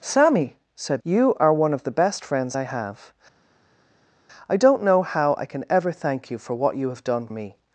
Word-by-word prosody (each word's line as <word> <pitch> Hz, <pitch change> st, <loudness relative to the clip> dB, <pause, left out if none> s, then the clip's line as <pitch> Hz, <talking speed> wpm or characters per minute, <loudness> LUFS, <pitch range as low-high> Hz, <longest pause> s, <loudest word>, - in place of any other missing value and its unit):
"Sammy," 300 Hz, +4 st, +3 dB, 0.2 s
said -, -, -4 dB
"You 230 Hz, +9 st, +3 dB
are 155 Hz, 0 st, +6 dB
one 155 Hz, -1 st, +2 dB
of 140 Hz, -, -5 dB
the -, -, -4 dB
best 180 Hz, +4 st, 0 dB
friends 130 Hz, -1 st, -3 dB
I 135 Hz, -, -2 dB
have. 120 Hz, -6 st, -9 dB, 1.3 s
I 195 Hz, -, +1 dB
don't 260 Hz, 0 st, +5 dB
know 190 Hz, -2 st, +5 dB
how 150 Hz, -5 st, 0 dB
I -, -, -7 dB
can 140 Hz, -, -9 dB
ever 180 Hz, -1 st, +2 dB
thank 145 Hz, -6 st, -5 dB
you 120 Hz, -, -7 dB
for 120 Hz, +3 st, -8 dB
what 140 Hz, +4 st, -1 dB
you 135 Hz, -1 st, -3 dB
have 125 Hz, 0 st, -13 dB
done 120 Hz, -2 st, -3 dB
me." 105 Hz, -3 st, -11 dB
145 Hz, 200 wpm, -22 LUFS, 125-185 Hz, 1.3 s, are